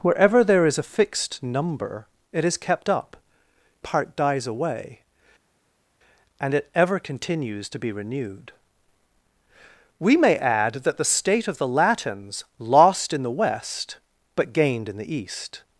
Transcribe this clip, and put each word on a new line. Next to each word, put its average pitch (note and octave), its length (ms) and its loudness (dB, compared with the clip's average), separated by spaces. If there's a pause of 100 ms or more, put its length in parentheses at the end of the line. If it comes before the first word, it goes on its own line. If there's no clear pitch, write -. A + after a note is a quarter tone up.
Wherever G3+ 420 4
there F#3+ 220 4
is D3+ 140 2
a D3 40 -6
fixed - 600 -4
number, B2 640 -6 (260)
it D#3+ 100 -2
is E3+ 140 0
kept - 320 -2
up, D#3+ 280 -4 (640)
part - 360 -4
dies C#3 300 0
away, B2 540 -6 (1400)
and C#3 140 -2
it C#3+ 220 -2
ever F3+ 240 2
continues B2+ 720 -6
to - 80 -12
be A#2 120 -4
renewed. G#2 600 -8 (1500)
We A3+ 180 4
may B3+ 180 6
add A#2 480 0
that D3+ 160 -2
the D3+ 60 0
state - 420 0
of G3 100 -6
the C3+ 120 -2
Latins B2 760 -2 (140)
lost C#3+ 520 6
in C#3+ 120 -2
the B2 80 -2
West, C3 680 -6 (380)
but C3 180 0
gained B2+ 340 2
in G2+ 120 -10
the B2+ 160 -8
East. - 460 -10 (180)